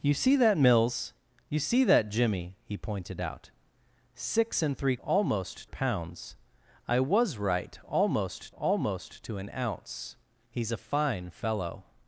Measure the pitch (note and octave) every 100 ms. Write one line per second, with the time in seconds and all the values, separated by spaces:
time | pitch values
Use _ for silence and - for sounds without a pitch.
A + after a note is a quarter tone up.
0 | C#3+ C#3+ C4 C4+ A#3 F3+ C3 A#2 A#2 -
1 | - _ _ _ _ D3+ - B3 A#3+ C3+
2 | G#2+ G#2+ A#2 F#2+ F2 - _ G2+ - G2+
3 | F2+ F2+ F2 C#2 - _ _ _ _ _
4 | _ - - A3 A3 - D3+ C#3 C3+ B2+
5 | - F3 F#3 G#2 F#2 - - - C3+ G2
6 | E2+ F2 - - _ _ _ - - B2
7 | C3+ G3+ A#3+ A2+ G2+ F2+ - - - D3+
8 | G3+ B2 F#2+ - - - D#3 G3+ A#2+ F#2+
9 | - - - G2+ G2 B2+ A#2+ F2+ - -
10 | - - _ _ _ B2 A2 A2+ - D3
11 | D3+ G2+ F2+ - A2+ A2 F2 F#2 - _